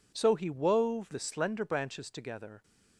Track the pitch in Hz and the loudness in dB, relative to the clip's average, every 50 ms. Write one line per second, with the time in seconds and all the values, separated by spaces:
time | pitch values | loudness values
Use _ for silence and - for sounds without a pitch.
0 | _ _ _ - - 226 220 156 190 170 143 131 143 175 208 226 233 233 233 226 | _ _ _ 4 4 4 4 4 0 -4 -2 2 4 4 6 6 4 2 0 -4
1 | 196 - 147 - - - - 170 156 190 220 214 208 - 165 143 139 127 - - | -6 -6 -8 -8 -8 -6 -2 -2 -2 0 0 -4 -2 -2 0 -2 -2 -4 -6 -12
2 | 139 - - 147 120 123 113 107 107 104 107 104 _ _ _ _ _ _ _ | -12 -12 -12 -10 -10 -8 -10 -10 -10 -14 -16 -18 _ _ _ _ _ _ _